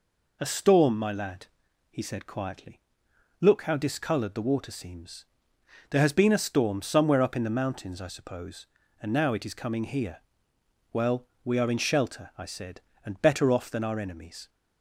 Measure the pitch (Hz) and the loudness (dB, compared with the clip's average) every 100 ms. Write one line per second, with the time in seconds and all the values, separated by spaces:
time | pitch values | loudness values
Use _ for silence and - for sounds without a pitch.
0 | _ _ _ _ 135 - - 185 143 107 | _ _ _ _ -6 2 8 8 8 4
1 | 107 101 98 92 - _ _ _ _ - | -2 -4 -6 -10 -20 _ _ _ _ -10
2 | - 98 - - 95 92 - - _ _ | -8 -8 -8 -6 -6 -8 -18 -20 _ _
3 | _ _ _ _ 180 - - 147 139 - | _ _ _ _ 4 4 0 -2 -2 -4
4 | - 156 104 110 110 139 - - 92 87 | -2 -2 -2 -4 -2 -2 -4 -14 -14 -14
5 | 85 - _ _ _ _ _ - _ 139 | -16 -20 _ _ _ _ _ -20 _ 2
6 | 151 147 208 208 - 147 110 98 - 156 | 4 6 4 4 2 0 2 -2 0 2
7 | 151 135 127 127 113 120 131 123 95 90 | 4 4 2 0 -2 -2 -4 -6 -10 -10
8 | 90 - - 90 87 - - _ _ _ | -12 -12 -14 -12 -12 -14 -20 _ _ _
9 | 107 127 156 107 107 - 123 113 107 139 | -2 0 0 -2 -6 -8 -6 -6 -4 -4
10 | 101 - _ _ _ _ _ _ _ 113 | -6 -8 _ _ _ _ _ _ _ -2
11 | 117 123 _ _ 123 123 120 117 - 151 | 0 -2 _ _ -2 0 2 0 0 0
12 | 113 - 98 - 90 - 92 90 _ _ | 0 -6 -16 -14 -12 -12 -14 -16 _ _
13 | - 98 156 139 135 123 - 117 110 110 | -12 2 2 4 2 2 0 -6 -4 -4
14 | 98 85 85 - - _ _ _ | -6 -10 -16 -18 -20 _ _ _